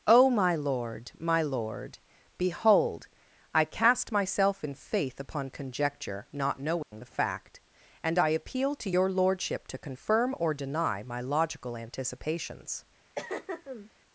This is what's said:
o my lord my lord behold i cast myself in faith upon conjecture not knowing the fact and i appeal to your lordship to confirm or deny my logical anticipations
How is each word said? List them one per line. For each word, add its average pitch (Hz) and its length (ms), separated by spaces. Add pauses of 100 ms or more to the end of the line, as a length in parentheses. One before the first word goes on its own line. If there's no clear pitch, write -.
o 247 220
my 190 260
lord 123 600
my 165 240
lord 117 580 (380)
behold 175 680 (460)
i 156 120
cast 226 460
myself 196 520
in 143 120
faith 151 440
upon 135 300
conjecture 135 800
not 139 280
knowing 147 420
the 117 60
fact - 560 (420)
and 165 160
i 160 120
appeal 262 440
to - 160
your 185 240
lordship 185 560
to - 100
confirm 220 600
or 160 140
deny 139 480
my 120 180
logical 131 560
anticipations - 1080 (1300)